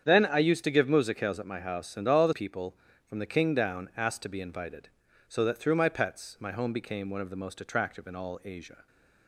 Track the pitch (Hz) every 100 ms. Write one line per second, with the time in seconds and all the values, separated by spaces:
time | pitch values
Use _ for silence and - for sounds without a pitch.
0 | - 190 196 147 160 160 156 143 131 151
1 | 113 107 107 92 95 92 92 90 - -
2 | 104 151 165 - 101 95 92 _ _ _
3 | _ 107 104 156 160 135 104 92 92 -
4 | 113 - - 95 90 90 85 76 - _
5 | _ _ _ - 113 117 151 165 165 -
6 | 101 - - - 101 98 120 117 - 104
7 | 98 98 92 95 95 - - 117 98 -
8 | 92 90 92 90 101 90 82 - _ _
9 | _ _